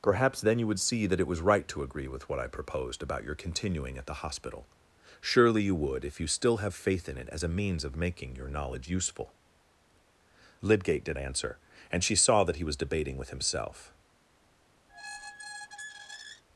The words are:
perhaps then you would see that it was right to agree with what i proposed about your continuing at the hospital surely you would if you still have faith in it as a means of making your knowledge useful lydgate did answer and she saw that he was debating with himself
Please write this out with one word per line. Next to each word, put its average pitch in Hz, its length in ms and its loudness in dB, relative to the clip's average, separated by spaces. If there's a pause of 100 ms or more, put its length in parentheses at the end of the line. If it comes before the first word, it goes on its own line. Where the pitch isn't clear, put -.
perhaps 120 400 4
then 110 160 6
you 117 80 0
would 104 140 0
see 113 260 2
that 90 140 4
it - 80 2
was 82 140 -2
right 98 260 4
to 71 160 -6
agree 67 240 -6
with 65 200 -10
what 69 120 -4
i 62 80 -4
proposed - 560 -6
about 69 200 -6
your 69 120 -6
continuing 80 640 -4
at 62 80 -14
the 76 180 -8
hospital - 420 -10 (520)
surely 113 420 6
you 98 140 2
would 67 280 -2
if 71 160 -8
you 82 60 -2
still 117 320 2
have 101 160 -4
faith 95 340 -2
in 67 120 -8
it 62 100 -12
as 76 140 -4
a 87 40 0
means 90 360 0
of 69 120 -6
making 78 400 -4
your 65 120 -10
knowledge 65 420 -6
useful - 460 -2 (1300)
lydgate 95 420 4
did 76 120 -4
answer 65 440 -6 (300)
and 87 140 2
she 135 120 2
saw 107 280 8
that 82 120 2
he 85 80 -4
was 76 120 -2
debating 73 400 -2
with 65 140 -8
himself - 640 -6 (2500)